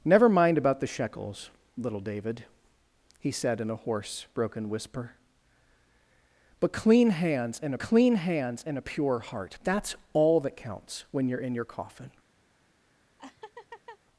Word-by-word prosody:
"Never 205 +9 +9
mind 170 -5 +6
about 135 -2 +3
the 135 - -2
shekels, 105 -3 -7 0.3
little 120 -4 -5
David," 110 +3 -7 0.7
he 145 - -3
said 120 -3 -2
in 110 - -4
a 110 - -3
hoarse, 110 -2 -6
broken 110 -3 -4
whisper. 110 +3 -8 1.5
"But - - +1
clean 230 +1 +7
hands 145 - -1
and 145 -4 -4
clean 235 +1 +5
hands 150 - -2
and 150 -4 -5
a - - -7
pure 135 -5 -2
heart 95 -4 -10
that's 195 +2 -1 0.2
all 155 +2 +6
that 135 - -5
counts - - -11
when 135 -3 0
you're 125 0 -3
in 125 -2 -4
your 115 -1 -4
coffin." - - -13
130 Hz, 140 wpm, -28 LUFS, 115-165 Hz, 1.5 s, Never